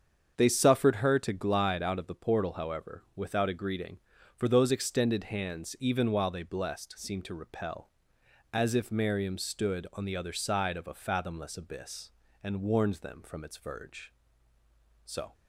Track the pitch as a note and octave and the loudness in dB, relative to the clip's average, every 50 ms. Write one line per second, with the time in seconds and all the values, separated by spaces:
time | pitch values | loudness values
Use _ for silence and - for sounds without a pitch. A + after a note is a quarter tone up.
0 | _ _ _ _ _ _ _ - A#2+ B2 - - - C#3 C3 - - C#3 A#2+ G2+ | _ _ _ _ _ _ _ 4 4 4 6 6 8 6 6 8 6 4 4 6
1 | C3 C#3 C3+ C3+ - - G2+ F#2 - G2+ G2+ G2+ G2+ G2 F#2 F2 F2 F2+ F#2+ F#2 | 2 2 2 2 2 -2 -4 -2 0 2 4 4 4 2 0 0 0 -2 -2 -2
2 | F2 - E2+ _ - - A2+ A2 G2 F2 - - D#2+ D#2+ D#2+ D#2+ - - - - | -4 -8 -12 _ 0 2 2 2 2 0 -2 -4 -4 -4 -4 -6 -8 -12 -16 -16
3 | _ _ _ F#2+ G2 - - G#2 G2+ F#2+ F#2 E2 G2+ G2 F#2+ F2 F2 E2 F2+ - | _ _ _ -8 -6 -2 2 2 2 2 0 -2 -4 -4 -2 -4 -6 -10 -12 -18
4 | _ _ _ - - - _ _ B2 A#2+ A#2 E3 C3+ B2+ C3 - - - - B2+ | _ _ _ -20 -20 -20 _ _ 2 6 6 6 8 6 2 0 0 -2 2 2
5 | A#2+ A#2+ A2+ G#2 - - G#2+ G2+ G2 F2+ E2+ E2 E2 - - - C3 B2+ B2 B2+ | 2 4 2 0 -2 -6 -6 -4 -4 -4 -6 -8 -10 -12 -10 -4 -2 0 2 2
6 | B2 A#2 G#2 G2+ G2 F#2 F2 F2+ E2 - F#2 F#2 F#2 E2 D2 - - _ - - | 2 4 4 2 2 2 -2 -6 -8 -6 -4 -2 -2 -2 -4 -8 -12 _ -14 -14
7 | - - G2+ F#2+ F2 - F#2 E2 D2+ _ - - E2+ E2 D#2+ - - _ _ _ | -8 -6 -6 -6 -6 -8 -10 -10 -12 _ -10 -8 -8 -8 -8 -10 -14 _ _ _
8 | _ _ _ _ _ _ - _ _ _ - A2+ A#2 A#2 A2+ B2 A2+ - A2 A2 | _ _ _ _ _ _ -20 _ _ _ 0 0 2 4 2 0 0 2 0 0
9 | A2 G#2+ G#2 G2+ G2 F#2+ F#2+ F#2+ - - - - A2 G2+ F#2 F2+ E2+ - - - | 2 2 2 0 0 -2 -4 -4 -6 -6 -4 -2 0 0 0 -2 -6 -8 -8 -6
10 | G2+ G2 F#2+ F2+ F2 F2 - - - - G#2 G2 F#2+ F#2 F2 E2+ E2 - - - | -4 -4 -4 -4 -4 -4 -4 -4 -2 0 2 2 2 0 -2 -4 -8 -10 -12 -8
11 | - - G2 F2+ F2 F#2 E2+ D#2+ D2+ - - - E2 - C#2+ C2+ A#1+ - - - | -2 0 0 0 0 -4 -8 -8 -8 -10 -10 -12 -10 -10 -12 -12 -10 -12 -12 -12
12 | - - _ _ _ _ _ _ - G2+ G2+ G2 G2 G#2 A2 A2 A2 G#2 F#2 - | -14 -16 _ _ _ _ _ _ -6 -4 -4 -2 0 2 4 4 4 4 2 -2
13 | - - B1 - - - - D#2+ D#2 D2+ - - - D#2 C#2 - - - - - | -8 -12 -12 -14 -14 -12 -10 -10 -10 -12 -14 -10 -10 -10 -8 -8 -12 -14 -16 -16
14 | - - _ _ _ _ _ _ _ _ _ _ _ _ _ _ _ _ _ _ | -18 -18 _ _ _ _ _ _ _ _ _ _ _ _ _ _ _ _ _ _
15 | _ - - - C#2 - - _ _ | _ -10 -8 -8 -8 -10 -14 _ _